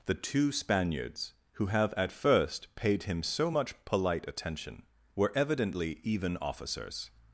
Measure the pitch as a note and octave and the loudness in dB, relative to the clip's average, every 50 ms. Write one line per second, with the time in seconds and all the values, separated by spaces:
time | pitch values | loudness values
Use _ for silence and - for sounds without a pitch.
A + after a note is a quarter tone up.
0 | _ - F#2 - - - - C#3 D3 C#3+ C#3 - - - G#2 F#2+ F2+ F2 D#2 C2 | _ -2 -2 -2 -2 0 2 2 2 4 2 -2 0 2 2 4 4 2 0 -2
1 | A#1+ A#1+ - - - - _ _ _ _ _ - G#2+ F#2+ G#2+ A2 G#2+ G#2 - - | -4 -6 -8 -10 -12 -12 _ _ _ _ _ -4 -2 0 4 2 2 2 2 -2
2 | F#2+ F#2 - - - D3 C3 G2 D2+ - - - - - _ - - G#2+ G2+ G2 | -2 -2 -2 0 4 6 6 6 6 2 -4 -12 -12 -14 _ 0 2 2 2 2
3 | - F#2+ F2 E2+ E2 - - - D#3 E3+ D#3+ D3+ C3 - - _ _ - A2 G2 | 0 -2 -2 -2 -2 -4 -2 0 0 0 2 0 -2 -2 -8 _ _ -2 0 2
4 | F#2 F2+ E2+ E2 - - - - - E2+ D#2 - - - G#1+ - - _ _ _ | 2 2 0 0 -4 -8 -12 -8 -6 -6 -6 -6 -8 -12 -14 -16 -20 _ _ _
5 | _ _ _ G2 G2+ - - C#3 C#3+ C#3+ D#3 C3 A2+ G2 E2+ F2+ E2+ E2 D2 - | _ _ _ 0 0 2 2 0 0 2 2 0 0 0 0 0 -2 -2 -4 -4
6 | - A2 G#2+ G2 F#2 F2+ F2+ - D2+ C#2+ C2+ - C2+ - - - G#1+ G1+ - - | -2 -2 0 0 0 -2 -2 -2 -4 -6 -6 -6 -8 -8 -8 -8 -8 -10 -10 -12
7 | - - _ - - - | -12 -14 _ -20 -20 -20